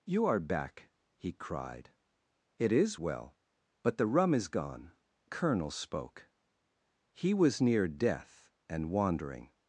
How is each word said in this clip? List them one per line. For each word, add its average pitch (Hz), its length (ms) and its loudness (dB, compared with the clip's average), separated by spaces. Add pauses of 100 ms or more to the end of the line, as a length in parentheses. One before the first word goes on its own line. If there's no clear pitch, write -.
You 214 200 0
are 123 140 2
back," 76 500 -6 (260)
he 92 160 -6
cried." 65 600 -10 (640)
It 113 140 2
is 202 280 2
well, 71 380 -6 (480)
but 120 140 2
the 120 100 2
rum 170 260 4
is 107 140 0
gone." 71 440 -6 (340)
Colonel 98 460 -2
spoke. - 580 -10 (840)
He 190 220 0
was 165 260 4
near 117 260 4
death 78 640 -2 (180)
and 80 220 -4
wandering. 78 600 -2 (180)